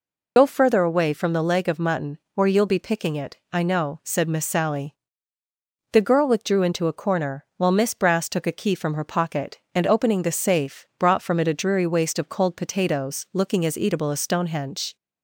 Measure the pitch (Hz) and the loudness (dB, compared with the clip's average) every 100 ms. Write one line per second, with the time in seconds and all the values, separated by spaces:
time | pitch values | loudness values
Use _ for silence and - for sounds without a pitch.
0 | _ _ _ 247 277 - 262 220 175 170 | _ _ _ 4 4 4 4 4 2 2
1 | 160 147 175 165 160 180 180 156 165 165 | 0 0 -2 0 0 0 0 -2 -2 -2
2 | 147 147 _ - 196 196 180 185 - 220 | -6 -12 _ 0 2 2 2 0 -2 -4
3 | 165 147 139 - _ 175 175 185 147 151 | -4 -4 -8 -14 _ -2 0 0 -2 -6
4 | - - 165 156 - 175 160 143 143 _ | -6 -2 0 -2 -2 -2 -2 -4 -8 _
5 | _ _ _ _ _ _ _ _ _ 226 | _ _ _ _ _ _ _ _ _ 2
6 | 196 262 285 220 - 196 175 175 170 - | 4 2 4 0 2 0 2 0 -4 -2
7 | 208 180 143 135 _ _ 180 190 233 - | -2 -2 -2 -6 _ _ 2 2 0 0
8 | 180 170 - - - - 214 180 165 151 | 2 2 -2 -4 -4 -4 -2 -2 -2 -4
9 | 151 - 165 147 135 - _ 180 160 220 | -4 -4 -2 -4 -6 -12 _ -2 2 2
10 | 233 196 170 - - 175 139 - _ _ | 2 0 -2 -2 0 0 0 -10 _ _
11 | 180 190 - 170 160 151 185 196 170 170 | 2 2 0 0 0 -2 -2 0 0 0
12 | 160 - 156 - 185 - 170 202 180 147 | 0 -4 -6 -2 -2 -2 -6 -2 0 -2
13 | 135 - - 185 190 190 165 - 208 165 | -4 -8 -6 -4 0 0 0 0 -2 0
14 | 147 147 - 175 180 160 135 - - - | -2 -2 -2 -2 0 -4 -6 -8 -10 -10
15 | _ _ | _ _